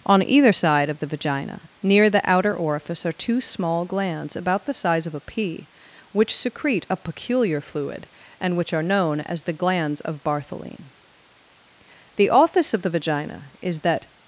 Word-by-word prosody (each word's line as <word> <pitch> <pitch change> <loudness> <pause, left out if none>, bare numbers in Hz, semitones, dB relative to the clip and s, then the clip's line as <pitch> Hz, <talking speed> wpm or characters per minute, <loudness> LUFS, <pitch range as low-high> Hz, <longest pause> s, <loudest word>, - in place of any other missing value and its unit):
On 195 -1 +6
either 260 -1 +7
side 150 -6 +3
of 150 0 -5
the 155 - -5
Vagina, 145 -1 -5 0.2
near 205 +2 +7
the 205 -1 +2
outer 185 +3 +4
orifice, 160 0 -3
are 165 - -1
two 235 +9 -2
small 170 -7 -2
glands, 175 -5 -4
about 185 +2 -1
the 280 - -3
size 170 -7 0
of 160 - -8
a 145 - -7
pea, 190 -3 -6 0.4
which 215 +2 +2
secrete 250 - -1
a 190 - -1
peculiar 180 - -2
fluid, 145 -1 -8 0.3
and 180 -2 -1
which 175 -1 -2
are 160 -1 0
known 170 -5 +1
as 165 0 -6
the 175 - -3
Glands 165 -3 -1
of 155 -3 -8
Bartholine. 150 -3 -6 1.3
The 200 - +4
office 330 +1 +5
of 215 -5 0
the 185 - 0
Vagina 150 -3 -3 0.2
is 175 -4 -3
that - - 0
175 Hz, 170 wpm, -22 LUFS, 155-200 Hz, 1.3 s, either